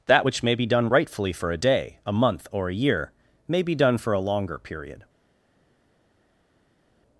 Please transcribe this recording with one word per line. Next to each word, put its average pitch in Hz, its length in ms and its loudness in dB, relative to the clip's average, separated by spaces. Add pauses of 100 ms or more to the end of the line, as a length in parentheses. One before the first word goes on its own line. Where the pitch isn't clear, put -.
That 135 180 6
which - 200 0
may 120 120 2
be 117 120 -2
done 120 240 2
rightfully 110 440 2
for 87 180 -4
a 85 80 -2
day, 95 500 0
a 107 60 -4
month, 107 400 0
or 95 180 -4
a 92 40 -4
year, 107 380 -2 (360)
may 180 140 0
be 170 140 -2
done 127 220 4
for 110 160 -2
a 98 60 0
longer 98 380 -2
period. 71 460 -14 (2250)